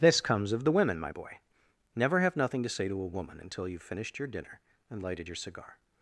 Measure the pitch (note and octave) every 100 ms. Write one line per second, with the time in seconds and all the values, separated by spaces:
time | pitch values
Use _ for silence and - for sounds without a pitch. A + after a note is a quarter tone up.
0 | E3 - - G#2+ G2+ A#2 C#3 F3 F3 E2
1 | D2+ D#2+ - - _ _ _ _ _ A#2
2 | C3 F3+ F#3 D3+ B2+ C3 A#2+ - G2 G2
3 | F#2 F#2 E2 D#2 E2+ - F#2 F2 - F#2
4 | G#2+ - C#3 F#2 - - _ _ _ G#2+
5 | F#2 F2 E2+ E2 - - - - _ _